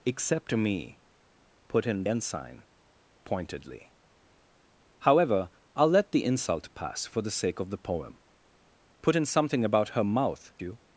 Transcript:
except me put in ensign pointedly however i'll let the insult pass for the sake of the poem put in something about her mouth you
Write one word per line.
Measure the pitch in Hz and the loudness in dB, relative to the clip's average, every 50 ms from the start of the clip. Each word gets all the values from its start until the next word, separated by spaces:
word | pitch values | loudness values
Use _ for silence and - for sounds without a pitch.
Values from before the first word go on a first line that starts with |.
| _ | _
except | 127 127 - - - 160 160 - - 135 | -2 -2 -2 -2 0 0 -2 0 -2 0
me | 113 110 107 101 90 65 - - _ _ _ _ _ _ _ _ _ _ _ _ _ _ | 2 2 2 0 -2 -4 -10 -16 _ _ _ _ _ _ _ _ _ _ _ _ _ _
put | _ - 117 - | _ 0 0 2
in | 123 104 98 92 101 | 2 -2 0 0 -2
ensign | 113 117 - - - 78 67 62 62 57 - _ _ _ _ _ _ _ _ _ _ _ _ | -2 -2 -4 -6 -8 -8 -10 -12 -16 -20 -20 _ _ _ _ _ _ _ _ _ _ _ _
pointedly | - 104 92 85 - - 71 - 67 64 57 - - _ _ _ _ _ _ _ _ _ _ _ _ _ _ _ _ _ _ _ _ _ _ | -6 -4 -4 -4 -6 -8 -10 -10 -12 -16 -16 -18 -20 _ _ _ _ _ _ _ _ _ _ _ _ _ _ _ _ _ _ _ _ _ _
however | - 139 143 165 175 135 107 95 92 87 _ _ _ _ _ | 4 4 6 6 4 4 2 0 0 -4 _ _ _ _ _
i'll | 139 151 160 | 2 2 4
let | 175 196 202 _ | 4 2 2 _
the | - 139 - | -2 0 2
insult | 120 131 123 - - 87 80 - - _ | 2 0 0 0 -2 -2 -4 -4 -12 _
pass | - 82 71 - - - | -8 -8 -8 -6 -8 -10
for | - - 117 | -4 -4 -4
the | 101 107 | -4 -4
sake | - - - 92 87 - | -4 -2 -2 -2 -2 -2
of | 95 92 | -6 -6
the | 98 - | -6 -8
poem | - - 90 80 69 60 - - _ _ _ _ _ _ _ _ _ _ _ _ _ _ _ _ | -4 -4 -4 -4 -4 -8 -16 -20 _ _ _ _ _ _ _ _ _ _ _ _ _ _ _ _
put | - 160 156 | 0 2 2
in | 165 151 | 2 0
something | 139 - 160 151 143 - 127 113 | 2 2 2 2 2 2 2 2
about | 107 107 107 107 - | 4 4 2 2 2
her | - 120 107 | 0 0 0
mouth | 101 104 127 135 101 76 - - - - - | 2 2 2 2 0 -2 -4 -12 -20 -12 -10
you | 90 87 104 - _ _ _ | -10 -10 -10 -12 _ _ _